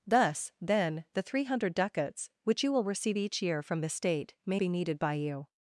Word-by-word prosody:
"Thus, 225 -7 +4
then, 170 -4 +1
the 190 - +1
three 270 +8 -1
hundred 250 -9 0
ducats, 185 -6 -1
which 225 +4 +3
you 280 - +3
will 260 -3 +4
receive 205 +1 0
each 205 +1 -1
year 165 -5 0
from 160 +1 -3
the 160 - -2
state, 155 -3 -1
may 190 +1 +1
be 190 -2 +2
needed 175 -4 -1
by 150 -2 +1
you. 145 -1 -4
185 Hz, 210 wpm, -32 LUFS, 160-210 Hz, -, Thus